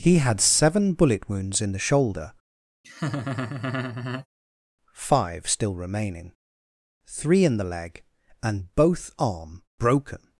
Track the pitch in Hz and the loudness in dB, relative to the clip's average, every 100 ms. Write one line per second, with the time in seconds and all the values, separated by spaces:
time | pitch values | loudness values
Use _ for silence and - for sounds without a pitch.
0 | 165 175 131 101 - - 151 202 202 165 | 6 6 4 2 2 4 4 4 0 4
1 | 156 101 - 98 95 95 101 98 - 139 | 4 2 -2 -6 -4 -2 -2 -4 0 2
2 | 123 87 78 - _ _ _ _ - - | 2 -4 -12 -18 _ _ _ _ -20 -8
3 | 151 139 120 117 123 139 131 131 127 123 | -6 -6 -6 -6 -8 -8 -6 -6 -6 -8
4 | 123 131 - _ _ _ _ _ _ - | -8 -10 -12 _ _ _ _ _ _ -14
5 | - 139 90 85 - - 107 90 90 104 | 0 2 2 -6 -6 -2 -2 -4 -6 -4
6 | 107 85 87 _ _ _ _ _ _ _ | -6 -8 -16 _ _ _ _ _ _ _
7 | _ - 147 190 175 110 92 87 85 - | _ -6 2 4 4 2 -2 -6 -10 -14
8 | _ _ _ _ 113 101 90 - 160 - | _ _ _ _ -4 -4 -2 2 4 2
9 | - - 131 85 80 87 _ _ 117 139 | -6 -4 -2 -2 -12 -18 _ _ 2 2
10 | 143 - _ | 0 -16 _